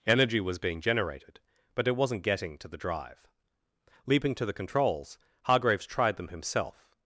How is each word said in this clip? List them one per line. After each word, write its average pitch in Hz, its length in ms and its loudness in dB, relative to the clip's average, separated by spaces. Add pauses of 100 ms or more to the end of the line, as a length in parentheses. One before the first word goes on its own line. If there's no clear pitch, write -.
Energy 117 340 4
was 90 200 -2
being 82 220 -2
generated 98 580 -2 (360)
but 120 120 0
it 127 80 2
wasn't 123 280 0
getting 92 340 -2
to - 100 -16
the 80 100 -12
drive. 78 500 -6 (760)
Leaping 139 300 2
to - 100 -4
the 101 80 -4
controls, 95 640 -2 (260)
Hargraves 123 420 4
tried 113 320 0
them 85 120 -10
himself. - 680 -6 (100)